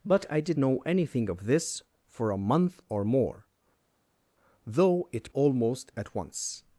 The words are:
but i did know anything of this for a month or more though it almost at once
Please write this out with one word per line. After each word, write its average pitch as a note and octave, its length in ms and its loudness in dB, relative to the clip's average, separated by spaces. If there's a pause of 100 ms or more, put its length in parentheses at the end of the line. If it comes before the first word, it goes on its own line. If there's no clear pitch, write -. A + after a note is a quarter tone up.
but F#3+ 260 2
i D#3 120 0
did D#3 180 -2
know C3+ 300 2
anything D3 440 0
of F#2 140 -6
this C3+ 380 -2 (240)
for A2 260 -4
a G2 60 -2
month D#3 520 0
or G2+ 140 -2
more G#2+ 420 0 (1200)
though F3 480 2
it - 200 -8
almost B2+ 640 0
at - 180 -10
once - 500 -8 (160)